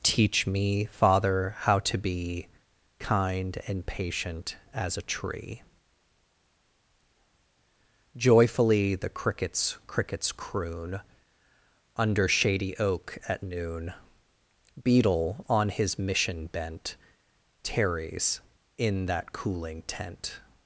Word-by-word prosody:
Teach 110 -3 +5
me, 100 +1 +1
Father, 95 -1 +3
how 100 - +5
to 100 - 0
be 90 -2 -4 0.5
Kind 95 -2 -1
and 95 -3 -5
patient 85 -2 -5 0.2
as - - -2
a - - -4
tree. - - -6 2.6
Joyfully 115 -4 +6
the 95 - -3
crickets - - -1
crickets - - -1
croon 85 +3 -6 1.0
Under 105 -4 +3
shady 95 -2 +3
oak 95 -5 -1
at 100 - -3
noon; 85 -2 -6 0.9
Beetle, 120 -10 +3
on 105 -3 +4
his 100 +1 -1
mission 95 -4 0
bent, 80 -1 -7 0.7
Tarries 80 -2 0 0.4
in 100 -5 0
that 90 -2 -3
cooling 80 -4 -5
tent. - - -7
95 Hz, 95 wpm, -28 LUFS, 85-105 Hz, 2.6 s, Joyfully